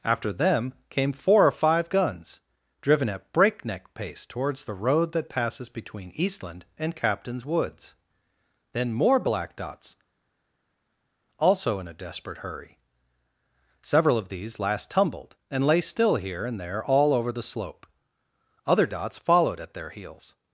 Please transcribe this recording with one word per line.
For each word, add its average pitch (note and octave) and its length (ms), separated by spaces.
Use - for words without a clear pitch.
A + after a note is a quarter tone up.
After A2+ 300
them C3 400
came C#3 220
four F#3+ 340
or C#3+ 60
five E3 380
guns, B2+ 520
driven C#3 260
at G2 240
breakneck D#3 640
pace F2+ 320
towards C3 380
the G#2+ 100
road C#3+ 380
that D#3+ 180
passes A#2+ 380
between G2 460
Eastland F#2+ 520
and D#3+ 160
Captain's A#2+ 500
Woods, C#3+ 520
then A#2+ 180
more G3 260
black A2 380
dots, - 400
also D3+ 400
in F2+ 100
a E2+ 60
desperate F2+ 460
hurry. D2+ 400
Several D3 340
of G2 120
these G2 300
last G2+ 300
tumbled, C#3 460
and C3+ 160
lay E3 160
still G#3+ 340
here F#2+ 300
and A#2 140
there F#2 240
all C#3+ 300
over A#2+ 200
the A#2 100
slope. - 440
"Other F3 200
dots G2 320
followed D#3 420
at E2 140
their D#2+ 160
heels. F2 460